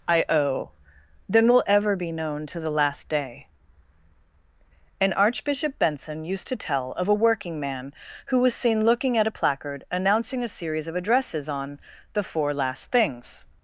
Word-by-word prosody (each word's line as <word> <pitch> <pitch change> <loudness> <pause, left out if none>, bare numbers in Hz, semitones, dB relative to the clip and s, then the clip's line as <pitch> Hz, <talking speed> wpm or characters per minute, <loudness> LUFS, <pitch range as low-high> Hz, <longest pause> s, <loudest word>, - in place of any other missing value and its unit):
I 170 -1 +3
owe 145 -4 0 0.6
than 225 +3 +5
will 245 +1 +6
ever 205 0 +3
be 175 -3 -5
known 155 -2 -5
to 170 - -7
the 160 -1 -4
last 145 -1 0
day.' 145 -6 -4 1.5
And 195 -1 +2
Archbishop 275 - 0
Benson 155 0 -2
used 190 +1 -3
to 255 - -2
tell 135 - -3
of 180 - -3
a 210 - +4
working 205 -7 +1
man 135 -1 -6 0.3
who 255 - +1
was 250 -1 +5
seen 225 -3 +4
looking 240 +2 +2
at 220 -1 +3
a 220 - -3
placard 140 0 -2
announcing 215 +7 +2
a 235 -4 0
series 155 -1 -3
of 165 - -7
addresses 180 - +1
on 140 0 -6 0.3
'The 210 -1 0
Four 150 -4 -2
Last 130 -2 -2
Things.' 130 - +1
170 Hz, 165 wpm, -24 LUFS, 145-225 Hz, 1.5 s, will